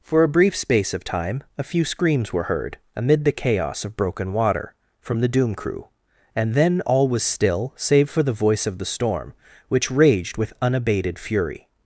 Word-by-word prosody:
For 160 0 +3
a - - +5
brief 175 +5 +4
space 110 -8 +1
of 95 -1 -5
time, 95 +10 -4
a 140 - -3
few 165 +4 -1
screams 145 - 0
were 85 -1 -1
heard, - - -4 0.2
amid 150 +7 +2
the 145 - +4
chaos 110 -7 -2
of 105 +1 -10
broken 95 -1 -3
water, 110 0 -1 0.3
from 115 -1 -3
the 125 - +3
doom 125 -4 +1
crew, - - -8 0.5
and 110 0 -1
then 175 +7 +3
all 135 -1 +3
was 120 -4 -1
still, 110 +10 0
save 145 0 +4
for 160 0 +1
the 135 -3 -1
voice 105 0 +1
of 100 -4 -4
the 95 - -7
storm, - - -3 0.4
which 130 0 +1
raged 135 - +4
with 110 0 -3
unabated 115 -8 0
fury. - - -4
120 Hz, 190 wpm, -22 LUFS, 105-145 Hz, 0.5 s, a